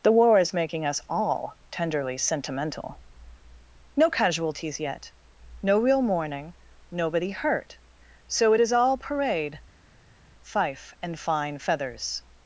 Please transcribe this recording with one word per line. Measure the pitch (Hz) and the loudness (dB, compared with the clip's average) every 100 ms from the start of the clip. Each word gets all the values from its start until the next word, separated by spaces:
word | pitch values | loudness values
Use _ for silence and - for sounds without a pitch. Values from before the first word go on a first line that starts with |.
The | 220 | 6
war | 226 233 214 | 6 8 6
is | 175 | 4
making | 180 165 160 | 0 -2 -2
us | 151 143 - | -2 -4 -4
all | 170 196 135 127 - - | -2 0 -2 -6 -12 -14
tenderly | - 170 151 131 127 | -4 -2 -2 -2 -4
sentimental. | - 151 135 135 156 - - - - - - - - - - - - | -2 -2 -4 -4 -6 -6 -12 -14 -20 -20 -20 -20 -20 -20 -20 -20 -8
No | - 330 | 2 2
casualties | - 196 160 160 147 160 139 | 4 0 0 -4 -4 -8 -6
yet, | 147 - - - - - - - | -6 -6 -14 -20 -20 -20 -20 -4
no | 196 208 | 2 2
real | 247 269 | 4 2
mourning, | 240 175 156 143 151 - - - - | 2 0 -2 -6 -10 -18 -20 -20 -10
nobody | 175 165 165 180 | -2 0 0 -2
hurt. | 196 302 185 - - - - - - - | -2 0 0 -4 -20 -20 -20 -20 -20 -8
So | - 226 | 0 4
it | 220 | 4
is | 226 | 4
all | 240 254 269 | 4 2 0
parade, | - 285 277 175 151 147 - _ _ - - - - - | -4 -2 0 -2 -4 -8 -20 _ _ -20 -20 -20 -20 -20
fife, | - 214 165 135 - - | -6 -2 -2 -4 -16 -10
and | 175 160 | -8 -6
fine | - 156 147 143 | -2 -2 -2 -4
feathers. | - 151 135 117 - - - - | -2 -2 -2 -6 -8 -8 -12 -20